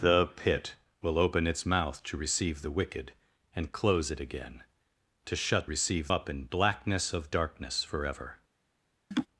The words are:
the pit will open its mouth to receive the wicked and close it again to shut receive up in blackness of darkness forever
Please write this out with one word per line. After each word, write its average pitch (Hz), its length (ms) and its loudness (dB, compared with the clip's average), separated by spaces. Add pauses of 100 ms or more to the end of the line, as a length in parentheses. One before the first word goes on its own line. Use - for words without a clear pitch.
the 87 340 6
pit - 420 0 (260)
will 80 160 2
open 87 260 4
its 82 180 0
mouth 87 420 0
to - 120 -6
receive 76 460 -2
the 78 80 -4
wicked 80 420 -4 (420)
and - 160 -4
close 90 380 2
it 73 100 -4
again 64 440 -10 (640)
to - 100 -2
shut - 320 0
receive 78 460 0
up 90 180 2
in 69 160 -6
blackness 98 720 0
of 80 160 -4
darkness 80 520 -2
forever 69 560 -6 (1040)